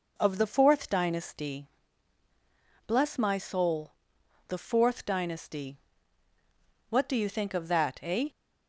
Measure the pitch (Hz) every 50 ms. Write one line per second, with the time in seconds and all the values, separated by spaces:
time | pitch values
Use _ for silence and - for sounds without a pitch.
0 | _ _ _ _ 196 202 190 185 220 208 - - 269 277 294 285 - - 208 180
1 | 175 175 170 170 165 - - - 151 147 135 139 143 _ _ _ _ _ _ _
2 | _ _ _ _ _ _ _ _ _ _ _ _ _ _ _ _ _ - 220 254
3 | 294 294 - - 226 202 196 190 - - - 185 180 175 160 156 151 - _ _
4 | _ _ _ _ _ _ _ _ _ - 185 175 - - - 226 233 247 240 -
5 | - - 196 185 180 170 165 160 - - - 147 139 135 139 _ _ _ _ _
6 | _ _ _ _ _ _ _ _ _ _ _ _ _ _ _ _ _ _ 220 254
7 | 269 - 269 233 214 202 - 220 208 196 - 180 165 165 175 165 156 135 - -
8 | - 170 175 220 277 302 _ _ _ _ _ _ _